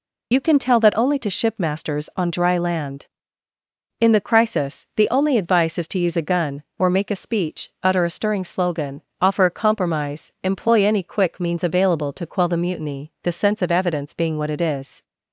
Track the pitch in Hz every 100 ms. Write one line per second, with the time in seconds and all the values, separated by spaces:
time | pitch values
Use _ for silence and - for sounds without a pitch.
0 | _ _ _ 262 320 294 - 233 214 -
1 | 262 285 202 - 226 - 165 151 - 147
2 | - - 175 170 175 180 175 170 143 139
3 | - _ _ _ _ _ _ _ _ _
4 | 226 214 - 226 233 160 139 - - -
5 | 214 262 302 247 170 180 165 - 165 185
6 | 175 165 151 180 151 139 _ _ 185 185
7 | 202 196 - 220 160 - - _ 185 185
8 | 170 - 214 208 185 - 180 160 143 139
9 | _ _ 190 196 180 - 214 220 175 160
10 | 143 147 - _ 190 196 - 226 202 214
11 | 175 - 185 - 170 170 175 185 190 160
12 | 143 - 170 - 175 170 175 180 151 139
13 | 147 _ 175 - 202 208 165 170 180 151
14 | 143 - 165 156 151 151 170 139 139 -
15 | _ _ _